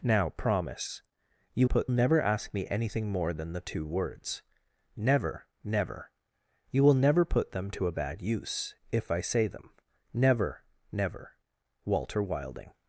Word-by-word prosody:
Now, 110 -8 +4
promise. - - -2 0.5
You 125 0 +5
put 125 - +2
never 125 +6 +5
ask 105 0 0
me 100 -2 -2
anything 110 0 -2
more 85 -3 0
than 80 +2 -7
the 90 - -5
two 75 - -5
words?" 90 +5 -3 0.5
"Never! 135 +6 +1 0.2
Never!" - - -2 0.6
"You 135 +1 +4
will 145 0 +10
never 145 +6 +6
put - - 0
them 95 +1 -4
to 95 - -1
a - - -1
bad 75 +4 -4
use, 110 +3 -2 0.2
if - - -1
I 85 +1 +1
say 110 +2 +2
them?" - - -15 0.4
"Never! 125 -3 +3 0.3
Never!" - - -4 0.5
"Walter 105 - 0
Wilding." 70 -10 -6
105 Hz, 150 wpm, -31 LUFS, 90-125 Hz, 0.6 s, will